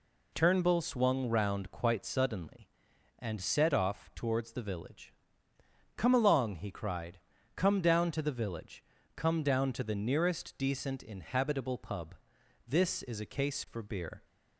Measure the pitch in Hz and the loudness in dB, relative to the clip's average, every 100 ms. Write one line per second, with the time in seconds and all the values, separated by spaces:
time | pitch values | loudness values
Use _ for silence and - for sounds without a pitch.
0 | _ _ _ - 170 185 175 175 - 123 | _ _ _ 2 4 4 2 2 0 0
1 | 127 131 127 113 104 101 92 - 117 120 | 2 2 2 2 2 -2 -6 -2 0 0
2 | - - 131 104 85 - - _ _ _ | -2 0 0 -2 -8 -12 -20 _ _ _
3 | _ _ 117 107 - - 160 131 95 101 | _ _ -6 -4 -2 2 2 2 0 -2
4 | - - 117 113 117 - 104 87 - - | -12 -8 -2 -2 -2 -6 -4 -6 -8 -16
5 | - _ _ _ _ _ _ _ _ - | -20 _ _ _ _ _ _ _ _ 0
6 | 240 254 214 151 110 87 101 - 104 87 | 4 6 6 6 2 -2 -8 -6 -4 -4
7 | 85 - _ _ _ - 196 202 165 170 | -6 -12 _ _ _ 0 2 4 4 4
8 | 175 160 147 120 107 82 - - _ _ | 2 0 -2 -2 -2 -4 -10 -20 _ _
9 | _ - 165 165 143 131 135 123 107 104 | _ -2 0 2 2 2 0 -2 -2 -2
10 | 107 143 175 170 - - 135 139 139 135 | 0 2 2 -2 -10 -4 -2 0 -4 -6
11 | - 98 87 127 135 139 123 123 - 95 | -8 -10 -4 -2 0 -2 -2 -4 -4 -6
12 | 80 - _ _ _ _ - 147 185 - | -6 -12 _ _ _ _ 0 2 2 -2
13 | - 107 107 - 139 - - 117 104 101 | -6 -6 -4 -2 -2 -4 -8 -10 -4 -4
14 | 85 - _ _ _ | -4 -8 _ _ _